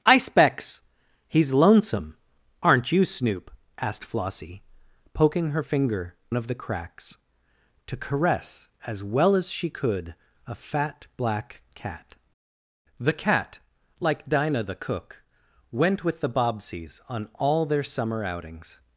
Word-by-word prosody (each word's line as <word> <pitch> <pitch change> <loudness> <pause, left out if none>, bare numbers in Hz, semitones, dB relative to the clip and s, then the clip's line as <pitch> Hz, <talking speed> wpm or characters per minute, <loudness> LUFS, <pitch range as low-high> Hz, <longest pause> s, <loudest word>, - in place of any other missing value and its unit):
"I 255 - +11
'specs - - +4 0.5
he's 155 -4 +3
lonesome; 165 - +5 0.5
aren't 125 0 +5
you, 185 +3 +5
Snoop?" 110 - -1 0.3
asked - - -4
Flossie, 90 +5 -5 0.5
poking 155 +1 +2
her 160 +2 0
finger 115 - -1 0.2
of 120 0 -3
the 125 - -2
cracks, - - -8 0.7
to - - -7
caress, 155 +5 -1 0.2
as 100 -3 -6
well 160 - +4
as 185 -1 0
she 170 -4 -3
could, 95 - -4 0.3
a - - -8
fat, 145 -1 -4
black 110 -3 -4
cat. - - -11 0.8
The - - +2
cat, - - 0 0.4
like - - -1
Dinah 145 -6 +1
the 95 -1 -7
cook, - - -8 0.5
went 175 +10 +1
with 165 -1 -2
the 145 -5 -2
Bobbseys 105 - -3
on 110 -4 -7
all 150 +3 +2
their 150 -2 0
summer 115 -6 -3
outings. 85 -3 -9
135 Hz, 130 wpm, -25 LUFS, 105-155 Hz, 0.8 s, I